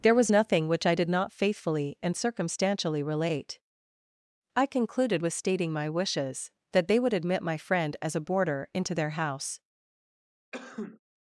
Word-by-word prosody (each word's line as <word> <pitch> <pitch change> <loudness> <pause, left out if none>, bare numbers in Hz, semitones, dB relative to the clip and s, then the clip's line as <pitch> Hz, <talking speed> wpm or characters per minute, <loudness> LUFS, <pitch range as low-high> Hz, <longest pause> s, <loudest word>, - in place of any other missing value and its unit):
There 225 0 +7
was 240 -3 +5
nothing 205 -6 +4
which 165 +2 +1
I 170 - +6
did 175 0 +1
not 180 +4 +1
faithfully 165 -9 -1
and 175 0 -1
circumstantially 190 -7 -1
relate. 155 - -3 1.0
I 255 - +5
concluded 250 - 0
with 170 -1 -1
stating 185 -4 -1
my 150 0 -3
wishes 155 -6 -2 0.2
that 185 +1 +3
they 225 +3 +6
would 250 -3 +1
admit 180 0 0
my 165 -2 -2
friend 160 -2 -1
as 160 +1 -3
a 165 - -1
boarder 155 -5 -1
into 185 -1 -2
their 155 -3 -1
house. 150 -4 -4
175 Hz, 155 wpm, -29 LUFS, 155-200 Hz, 1.0 s, There